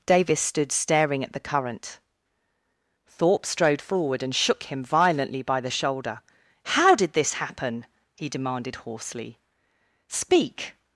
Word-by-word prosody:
Davis 180 -4 +4
stood 150 -3 0
staring 155 -4 +2
at - - -9
the 140 - -7
current. 130 -6 -5 1.1
Thorpe 175 +4 +1
strode 150 -5 +2
forward 145 -9 -2
and 130 0 -5
shook - - +2
him 135 -2 -8
violently 140 -2 +2
by 130 -1 -1
the 130 - -6
shoulder. 135 0 -3 0.4
"How 380 -1 +7
did 180 - 0
this 155 -3 +2
happen?" 120 -3 -6 0.3
he 150 - -8
demanded 130 -3 -6
hoarsely. 115 0 -11 0.7
"Speak!" 360 -3 0
140 Hz, 130 wpm, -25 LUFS, 130-160 Hz, 1.1 s, How